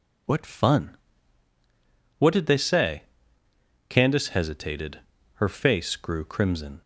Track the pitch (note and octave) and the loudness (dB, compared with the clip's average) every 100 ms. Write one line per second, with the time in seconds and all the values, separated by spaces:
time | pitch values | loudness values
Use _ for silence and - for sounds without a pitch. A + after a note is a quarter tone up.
0 | _ _ - D3+ - - A2+ C#3+ E2 - | _ _ -4 -4 -4 0 2 2 -2 -18
1 | _ _ _ _ _ _ _ _ _ _ | _ _ _ _ _ _ _ _ _ _
2 | _ _ D3+ F#3+ D3+ C#3 - F3 F#2 D2+ | _ _ 2 4 0 0 2 0 0 -4
3 | _ _ _ _ _ _ _ _ _ B2 | _ _ _ _ _ _ _ _ _ 4
4 | C3 C#3+ - G2 D#2+ D2+ D#2+ D2+ D#2 - | 4 2 -2 -2 -2 -6 -8 -8 -8 -12
5 | _ _ _ _ G2+ - C#3+ F#2+ - - | _ _ _ _ -4 0 0 0 -4 -10
6 | - E2 D2+ - G2 E2+ D2 C#2 | -6 -6 -6 -2 0 0 -6 -14